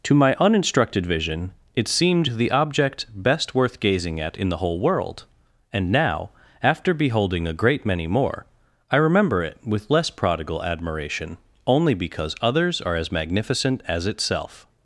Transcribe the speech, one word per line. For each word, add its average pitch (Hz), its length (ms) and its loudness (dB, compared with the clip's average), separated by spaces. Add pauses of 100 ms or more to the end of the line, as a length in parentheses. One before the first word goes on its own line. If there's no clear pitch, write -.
To 143 120 4
my 139 240 6
uninstructed 170 640 2
vision, 82 460 -2 (240)
it 113 120 0
seemed 165 500 2
the 117 120 2
object 143 640 0
best 123 400 0
worth 127 260 2
gazing 87 400 0
at 78 160 -6
in 98 140 -2
the 85 80 0
whole 85 220 -2
world; 139 480 -2 (440)
and 95 200 0
now, 101 400 0 (320)
after 160 320 2
beholding 104 520 0
a 82 60 -4
great 117 320 0
many 87 220 -2
more, 123 400 -2 (420)
I 127 60 2
remember 156 480 2
it - 200 -8
with 107 280 -4
less 156 180 2
prodigal 80 540 -2
admiration 80 720 -6 (300)
only 143 260 4
because 82 480 -4
others 165 400 0
are 87 140 -2
as 82 160 -2
magnificent 98 760 -2
as 85 200 -2
itself. - 580 -6 (200)